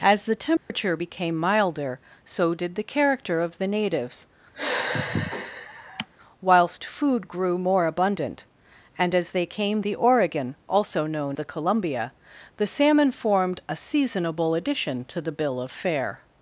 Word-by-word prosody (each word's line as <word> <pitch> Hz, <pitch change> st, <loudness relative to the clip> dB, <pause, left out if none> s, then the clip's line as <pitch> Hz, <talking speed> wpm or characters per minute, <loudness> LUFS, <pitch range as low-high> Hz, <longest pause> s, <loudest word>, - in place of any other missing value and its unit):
As 205 Hz, +1 st, +6 dB
the 225 Hz, -, +1 dB
temperature 225 Hz, -, 0 dB
became 170 Hz, 0 st, -4 dB
milder, 165 Hz, -7 st, +1 dB, 0.2 s
so 170 Hz, -2 st, 0 dB
did 175 Hz, 0 st, -5 dB
the 215 Hz, -, -3 dB
character 270 Hz, -, +1 dB
of 170 Hz, 0 st, -3 dB
the 190 Hz, -, -2 dB
natives, 200 Hz, -, -2 dB, 2.1 s
whilst 180 Hz, -2 st, +5 dB
food 255 Hz, -9 st, -1 dB
grew 180 Hz, 0 st, -1 dB
more 185 Hz, -1 st, +3 dB
abundant; 180 Hz, +5 st, -1 dB, 0.5 s
and 180 Hz, 0 st, +2 dB
as 175 Hz, -1 st, +2 dB
they 180 Hz, -2 st, +1 dB
came 210 Hz, +3 st, -1 dB
the 205 Hz, 0 st, -2 dB
Oregon, 170 Hz, -, +3 dB
also 190 Hz, -5 st, +1 dB
known 145 Hz, -3 st, -4 dB
the 150 Hz, +2 st, -5 dB
Columbia, 155 Hz, -, -1 dB, 0.5 s
the 210 Hz, -1 st, +1 dB
salmon 295 Hz, 0 st, +5 dB
formed 190 Hz, -6 st, +1 dB
a -, -, -3 dB
seasonable 170 Hz, -, 0 dB
addition 165 Hz, -, -2 dB
to 170 Hz, +4 st, -6 dB
the 160 Hz, -, -4 dB
bill 145 Hz, -5 st, -3 dB
of 130 Hz, -, -7 dB
fare. -, -, -2 dB
180 Hz, 140 wpm, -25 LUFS, 165-210 Hz, 2.1 s, As